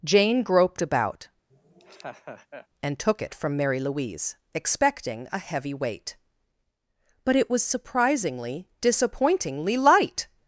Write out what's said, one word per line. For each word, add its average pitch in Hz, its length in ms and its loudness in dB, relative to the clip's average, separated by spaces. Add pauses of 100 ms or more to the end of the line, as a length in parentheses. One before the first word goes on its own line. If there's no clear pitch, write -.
Jane 202 380 4
groped 185 400 2
about, 127 460 -2 (1600)
and 143 160 -4
took 214 200 0
it - 140 -8
from 143 240 -4
Mary 135 220 0
Louise, 135 560 -6 (180)
expecting 143 760 -2
a 190 80 -6
heavy 143 340 -6
weight. 131 420 -8 (1080)
But 262 120 2
it 269 140 2
was 240 140 0
surprisingly, 185 1040 -2 (140)
disappointingly 233 960 0
light! 285 500 4 (200)